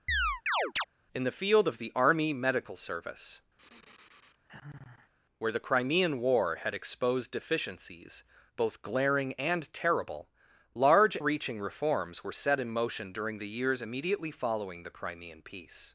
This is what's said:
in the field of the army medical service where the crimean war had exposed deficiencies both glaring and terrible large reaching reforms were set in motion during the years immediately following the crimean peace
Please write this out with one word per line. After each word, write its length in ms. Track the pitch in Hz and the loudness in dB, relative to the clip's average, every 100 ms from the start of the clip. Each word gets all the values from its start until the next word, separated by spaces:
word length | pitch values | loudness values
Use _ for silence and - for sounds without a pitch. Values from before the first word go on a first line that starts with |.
| - 1077 1077 1017 1077 - - - - _ _ | 0 2 2 0 -2 0 0 -4 -8 _ _
in 120 | 127 | -2
the 80 | 127 | -2
field 340 | - 196 214 170 | -2 4 6 6
of 120 | 120 | 0
the 120 | 113 123 | -6 4
army 360 | 131 160 156 | 4 6 2
medical 440 | 135 131 127 - 95 | 2 2 2 -2 -10
service 640 | - 85 - - - - _ _ - - - - - - - _ _ 131 143 - 127 120 _ _ _ _ | -6 -6 -8 -12 -14 -16 _ _ -20 -20 -20 -20 -20 -20 -20 _ _ -18 -14 -14 -16 -20 _ _ _ _
where 120 | 113 | -2
the 80 | 110 | -2
crimean 600 | - 127 127 170 180 131 | 2 2 4 2 2 2
war 380 | 127 123 90 80 | 4 4 4 0
had 180 | 110 101 | -4 -4
exposed 560 | - - 123 127 117 | -6 0 0 0 -2
deficiencies 920 | 117 - 160 - 92 - 85 85 - _ - _ - | -8 -2 -2 -2 -8 -14 -16 -16 -16 _ -20 _ -2
both 280 | 110 - | -2 -2
glaring 500 | - 127 139 139 135 | -4 2 4 2 0
and 400 | - 147 175 - | -4 -2 -2 -4
terrible 560 | - 170 143 - 76 - _ _ _ _ 117 | -2 2 2 0 -8 -12 _ _ _ _ 2
large 420 | 135 170 214 170 | 6 8 6 4
reaching 420 | 147 147 147 110 | -2 -2 -4 -4
reforms 640 | 101 - 151 127 87 85 | -6 -2 0 0 -2 -8
were 80 | 101 | -8
set 260 | - 143 139 | -2 0 0
in 120 | 120 | 0
motion 420 | 113 117 - 98 | -2 -2 -4 -8
during 280 | 104 107 107 | -6 -6 -6
the 100 | 104 | -8
years 320 | 110 131 127 | -2 0 0
immediately 500 | 110 127 170 196 160 | -4 -6 -2 -2 -4
following 520 | - 120 110 98 87 | -4 -2 -2 -4 -8
the 60 | 85 | -12
crimean 520 | - 92 85 85 80 | -8 -8 -8 -14 -16
peace 480 | - 98 80 - - | -14 -14 -14 -14 -12